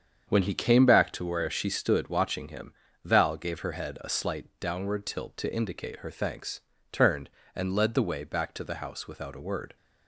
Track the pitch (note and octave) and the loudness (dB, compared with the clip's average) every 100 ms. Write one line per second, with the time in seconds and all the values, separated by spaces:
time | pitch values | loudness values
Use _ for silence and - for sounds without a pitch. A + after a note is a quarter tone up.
0 | _ _ _ G2+ F#2+ F#2+ - A#2+ B2+ G#2 | _ _ _ 2 2 -2 6 8 10 8
1 | F2+ - F2+ E2+ D#2+ - G2+ - - G2 | 6 -2 -4 -2 -2 -2 -4 -2 2 2
2 | D2+ F2 F#2+ - D2 C#2+ - _ _ _ | 2 0 0 -2 -8 -12 -14 _ _ _
3 | E2+ G#2+ D#2+ D#2+ E2+ E2+ F#2 D#2+ D#2 D2 | 2 4 4 0 -6 -4 -4 -4 -8 -8
4 | - - F#2 D#2 - _ F2+ F2+ G2 G#2 | -8 -4 -4 -4 -10 _ -4 -4 -2 -4
5 | - - - - - A2+ G#2 - - - | -4 -6 -8 -6 -4 -2 -4 -4 -10 -8
6 | D#2+ - G2+ - - - _ _ _ - | -10 -4 -4 -4 -10 -12 _ _ _ 2
7 | A#2+ D2 - _ _ - F#2+ G2 A2 A2+ | 4 4 -8 _ _ -4 -2 2 2 2
8 | F#2 D2 D2+ E2+ D#2+ - E2+ E2 C#2+ - | 0 -4 -4 -4 -4 -8 -8 -6 -8 -10
9 | - - C#2+ C#2 D#2+ F#2+ - - _ _ | -12 -10 -10 -8 -6 -6 -6 -18 _ _